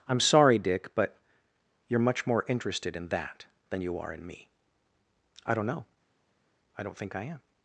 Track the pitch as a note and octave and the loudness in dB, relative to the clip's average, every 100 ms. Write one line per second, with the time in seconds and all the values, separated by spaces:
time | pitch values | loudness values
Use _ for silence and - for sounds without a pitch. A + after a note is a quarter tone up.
0 | - B2 - D#3 C#3+ A2 F#2+ F#2 - - | 0 0 6 8 8 6 2 -4 -2 0
1 | G2 _ _ _ _ _ _ _ _ A#2+ | 0 _ _ _ _ _ _ _ _ 2
2 | A#2+ B2+ - A#2 - A#2+ G#2 F#2 F2+ E2+ | 2 0 -2 -2 -2 -6 -4 -6 -8 -8
3 | E2+ F2+ D2+ - - _ _ F#2+ F2+ E2+ | -6 -6 -6 -16 -20 _ _ -6 -6 -6
4 | E2 D#2+ E2+ - - _ _ _ _ _ | -8 -12 -14 -18 -20 _ _ _ _ _
5 | _ _ _ - - A2 G#2 C#3+ A#2 _ | _ _ _ -12 -4 -2 -2 -6 -12 _
6 | _ _ _ _ _ _ _ - G2+ F2 | _ _ _ _ _ _ _ -12 -10 -8
7 | G2+ F#2+ A#2+ D#3+ _ _ | -8 -8 -8 -12 _ _